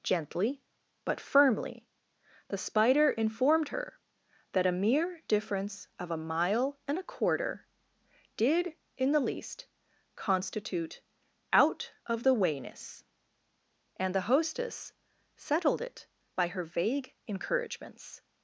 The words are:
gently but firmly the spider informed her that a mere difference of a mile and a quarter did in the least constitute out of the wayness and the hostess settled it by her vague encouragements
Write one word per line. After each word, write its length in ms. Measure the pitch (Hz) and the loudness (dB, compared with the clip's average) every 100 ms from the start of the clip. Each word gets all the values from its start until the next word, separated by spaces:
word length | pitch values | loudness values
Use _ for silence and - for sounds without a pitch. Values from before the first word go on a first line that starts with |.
gently 580 | - 180 151 170 220 285 _ _ _ _ | 0 -2 -2 -2 -2 -2 _ _ _ _
but 140 | - - | -4 -4
firmly 680 | - 277 277 185 - - _ _ _ _ _ - _ | 2 4 6 4 -2 -8 _ _ _ _ _ -20 _
the 100 | 196 | -8
spider 540 | - 214 226 277 302 | -2 2 4 6 4
informed 580 | - 220 220 262 320 311 | 2 -2 2 2 2 0
her 320 | - - _ _ _ _ _ _ | -6 -8 _ _ _ _ _ _
that 140 | 185 180 | 0 2
a 60 | |
mere 500 | 180 208 277 359 339 - | 2 2 2 0 -6 -2
difference 600 | 208 208 196 202 - - - | -2 0 -4 -4 -10 -18 -10
of 120 | 165 | -6
a 80 | 160 | -4
mile 600 | 160 160 175 220 269 277 - | -2 -2 0 0 0 -4 -6
and 100 | 320 | -6
a 60 | |
quarter 640 | - - 202 156 - 208 _ _ _ _ _ _ _ - | -6 -2 0 0 -2 -6 _ _ _ _ _ _ _ 0
did 380 | 240 330 349 - _ - | 2 2 -2 -8 _ -2
in 160 | 262 | 0
the 80 | 302 | 2
least 460 | 233 143 - - - _ _ _ _ - | 0 -4 -10 -14 -18 _ _ _ _ -8
constitute 840 | - 190 196 214 202 175 165 - _ _ _ _ _ | -2 0 0 -8 -4 -4 -4 -10 _ _ _ _ _
out 400 | 190 302 - - _ - | 4 4 2 -12 _ -6
of 180 | 233 | 2
the 100 | 254 | 2
wayness 720 | 247 180 139 120 - - - _ _ _ _ _ _ _ _ _ - | 4 2 0 -8 -12 -18 -18 _ _ _ _ _ _ _ _ _ -6
and 200 | 185 185 | -2 -2
the 60 | |
hostess 720 | 180 277 320 - - - - _ _ _ _ _ | 2 2 2 -4 -6 -8 -16 _ _ _ _ _
settled 460 | - 330 320 165 | -2 2 2 0
it 260 | - - - _ _ - | -4 -10 -20 _ _ -2
by 120 | 175 | -2
her 160 | 180 | -2
vague 500 | 165 170 196 277 254 _ - | -4 0 0 0 -6 _ -8
encouragements 920 | 196 - 165 - - - - - - _ _ | -8 -2 -2 -2 -10 -12 -14 -20 -20 _ _